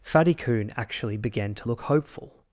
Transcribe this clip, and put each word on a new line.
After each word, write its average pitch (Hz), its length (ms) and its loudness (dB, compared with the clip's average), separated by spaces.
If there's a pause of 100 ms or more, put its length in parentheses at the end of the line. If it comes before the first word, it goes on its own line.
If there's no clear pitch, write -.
Fatty 165 320 4
Coon 113 420 0
actually 107 420 -4
began 104 380 -2
to - 140 -6
look 117 160 -4
hopeful. - 680 -2